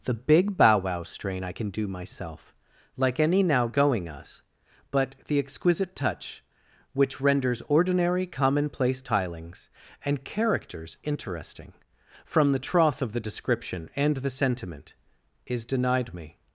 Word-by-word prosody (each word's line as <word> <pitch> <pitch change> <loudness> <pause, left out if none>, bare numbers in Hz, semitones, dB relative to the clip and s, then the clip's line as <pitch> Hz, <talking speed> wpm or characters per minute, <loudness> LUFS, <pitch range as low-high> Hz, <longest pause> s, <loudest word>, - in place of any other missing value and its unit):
The 125 - -1
big 160 - +3
bow 110 -2 +8
wow 90 -2 -3
strain 95 +2 -6
I 90 - -5
can 105 +3 -5
do 105 +2 -3
myself 90 -4 -9 0.4
like 130 +1 0
any 175 +6 +4
now 135 -9 +3
going; 120 -6 +2
us 70 -3 -13 0.5
but 135 0 0
the 145 -1 +2
exquisite 175 +7 0
touch, - - -4 0.5
which 135 -1 +1
renders 135 -4 +2
ordinary 180 +3 +2
commonplace 135 -4 0
tilings 90 -9 -4 0.3
and 140 -1 -1
characters 200 - -2
interesting, 105 - -6 0.5
from 145 -3 +3
the 135 - +1
troth 155 0 +2
of 120 -5 -3
the 120 - -1
description 100 -5 -3
and 145 0 +2
the 135 +1 -2
sentiment, 125 - -2 0.5
is 120 -2 -3
denied 125 -3 0
me. 80 -2 -13
130 Hz, 140 wpm, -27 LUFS, 100-145 Hz, 0.5 s, bow